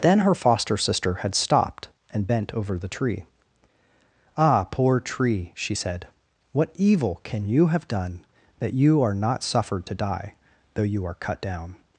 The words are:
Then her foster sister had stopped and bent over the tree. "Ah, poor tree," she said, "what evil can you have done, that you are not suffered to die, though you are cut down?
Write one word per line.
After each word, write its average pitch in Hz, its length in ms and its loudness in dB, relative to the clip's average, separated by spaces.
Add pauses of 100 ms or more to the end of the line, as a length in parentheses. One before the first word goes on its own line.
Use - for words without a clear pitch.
Then 185 180 6
her 190 160 4
foster 113 420 2
sister - 380 -2
had 98 200 -6
stopped - 520 0 (240)
and 101 160 -2
bent 107 280 -2
over 101 260 -4
the 92 100 -8
tree. - 360 -4 (1120)
"Ah, 135 340 4
poor 127 300 2
tree," 107 540 -2
she - 200 -6
said, 90 340 -6 (460)
"what 143 220 0
evil 180 480 2
can 101 240 -6
you 139 200 4
have 160 200 0
done, 90 340 -4 (380)
that 113 140 -4
you 147 280 4
are 104 140 2
not 110 280 -2
suffered 101 440 -2
to 101 100 -8
die, 95 400 -6 (400)
though 110 80 0
you 101 220 -2
are 85 100 -8
cut - 260 -8
down? 90 360 -8 (220)